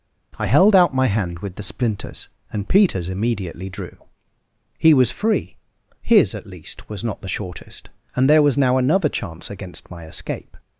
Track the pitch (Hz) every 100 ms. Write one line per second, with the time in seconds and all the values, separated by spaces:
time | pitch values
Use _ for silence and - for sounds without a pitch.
0 | _ _ _ - 107 127 202 190 175 131
1 | 127 101 90 85 101 92 101 - 117 101
2 | - - - _ _ 107 101 196 208 95
3 | 85 95 117 113 90 - 92 95 92 -
4 | - _ _ _ _ _ _ _ 160 139
5 | 120 - 220 170 90 - _ _ _ _
6 | - 226 107 107 - 90 - - - 101
7 | 110 92 98 - 95 - - - - -
8 | _ - 131 156 147 123 131 131 127 185
9 | 120 - 92 80 - 101 95 87 - 85
10 | 80 - - 127 - - _